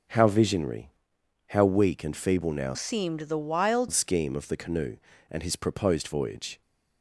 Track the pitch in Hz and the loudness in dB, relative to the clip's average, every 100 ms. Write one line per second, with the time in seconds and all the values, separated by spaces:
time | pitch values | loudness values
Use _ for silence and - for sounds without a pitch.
0 | _ 117 110 101 104 95 69 57 57 _ | _ 4 6 6 4 2 -2 -8 -14 _
1 | _ _ _ _ _ 101 101 95 98 76 | _ _ _ _ _ 4 4 6 2 2
2 | 78 73 95 92 82 73 67 - - 226 | -6 -4 0 0 0 -2 -4 -6 -6 -4
3 | 175 156 156 156 151 165 208 240 247 - | -4 -6 -6 -6 -2 0 2 0 0 -2
4 | - 87 73 69 - 78 87 82 67 53 | 0 0 0 -4 -4 -8 -4 -4 -4 -8
5 | _ - _ 80 87 - - - 101 80 | _ -20 _ -8 -6 -4 -4 0 2 2
6 | - 76 60 - - - _ _ _ _ | 0 -4 -4 -6 -14 -14 _ _ _ _